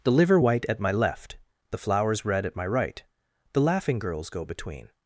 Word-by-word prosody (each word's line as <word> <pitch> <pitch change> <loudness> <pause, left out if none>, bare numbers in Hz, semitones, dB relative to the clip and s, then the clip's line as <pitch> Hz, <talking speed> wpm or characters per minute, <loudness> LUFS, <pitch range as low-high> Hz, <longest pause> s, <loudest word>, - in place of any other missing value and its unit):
The 125 - +3
liver 175 +7 +7
white 120 -6 +4
at 110 - -1
my 95 -1 0
left: 110 +2 -2 0.3
The - - -6
flowers 105 +1 0
red 95 -2 0
at - - -7
my 90 - -5
right: 125 +6 -2 0.5
The 140 - +2
laughing 155 - +1
girls 85 -4 -6
go - - -8
between. - - -11
110 Hz, 200 wpm, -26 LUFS, 100-130 Hz, 0.5 s, liver